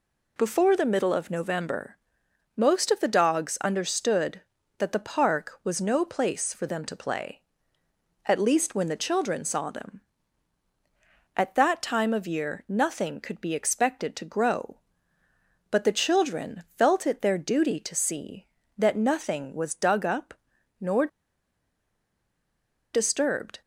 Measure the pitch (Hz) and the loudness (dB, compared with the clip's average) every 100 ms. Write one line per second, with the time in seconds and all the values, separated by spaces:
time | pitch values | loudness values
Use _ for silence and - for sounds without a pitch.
0 | _ _ _ - 226 - 370 370 277 196 | _ _ _ -2 0 4 4 4 2 2
1 | 185 175 170 170 170 180 170 101 - _ | 2 0 -2 -6 -2 -4 -4 -6 -8 _
2 | _ _ _ _ _ - 240 370 - 403 | _ _ _ _ _ 2 4 4 2 2
3 | 277 202 170 160 160 - 196 196 180 - | 4 4 4 2 -4 -4 -2 -2 -2 -2
4 | 240 202 151 - _ _ _ _ 196 208 | 2 2 0 -6 _ _ _ _ -2 -2
5 | - - 254 156 - - - 175 190 269 | -4 2 2 2 -4 -8 -4 -2 0 0
6 | 339 - 233 - - - 165 170 151 - | 0 0 -2 -2 -8 -6 -6 -6 -8 -8
7 | - - - - _ _ _ _ _ _ | -6 -6 -6 -14 _ _ _ _ _ _
8 | _ _ - 190 208 311 - 208 170 151 | _ _ 0 2 4 2 0 -2 -2 -2
9 | - 359 269 156 160 156 151 - - 196 | -2 -2 0 -4 -4 -4 -4 -10 -14 -18
10 | _ _ _ _ _ _ _ _ _ _ | _ _ _ _ _ _ _ _ _ _
11 | _ _ _ - 190 - 269 277 - 233 | _ _ _ -2 0 4 4 2 -2 0
12 | 220 220 180 160 147 - - 202 311 - | 2 0 -2 -4 -4 -8 -4 0 0 0
13 | 170 143 - 180 170 156 - - 247 - | -4 -4 -12 -8 -4 -4 -2 0 0 0
14 | 156 - 160 202 233 - - - _ _ | -8 -8 -8 0 0 0 -6 -16 _ _
15 | _ _ _ _ _ _ _ 208 214 214 | _ _ _ _ _ _ _ 2 2 0
16 | - 370 311 175 - - - - 262 381 | 2 4 2 -2 -8 -12 -18 2 4 4
17 | 285 - 202 185 151 262 311 165 - - | 0 0 0 0 0 0 2 -2 -6 -4
18 | - 156 - 190 _ _ _ - 214 214 | -4 -6 -10 -16 _ _ _ 0 2 2
19 | 226 311 - 151 135 147 160 - 180 208 | 0 0 -2 -6 -6 -6 -6 0 0 2
20 | 180 233 - - _ _ _ _ 180 208 | 0 -4 -6 -20 _ _ _ _ -2 0
21 | 294 _ _ _ _ _ _ _ _ _ | 0 _ _ _ _ _ _ _ _ _
22 | _ _ _ _ _ _ _ _ _ 233 | _ _ _ _ _ _ _ _ _ -2
23 | 220 - 285 175 - - | 0 0 0 -2 -8 -16